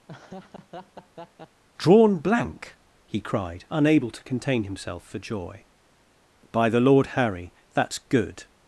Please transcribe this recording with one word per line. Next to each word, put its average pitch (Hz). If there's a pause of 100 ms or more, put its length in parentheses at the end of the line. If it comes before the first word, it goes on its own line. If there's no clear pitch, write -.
(1800)
"Drawn 202
blank!" 170 (260)
he -
cried, 90
unable 151
to -
contain 123
himself 92
for -
joy. 98 (840)
"By 113
the 117
Lord 135
Harry, 92 (220)
that's -
good." 90 (240)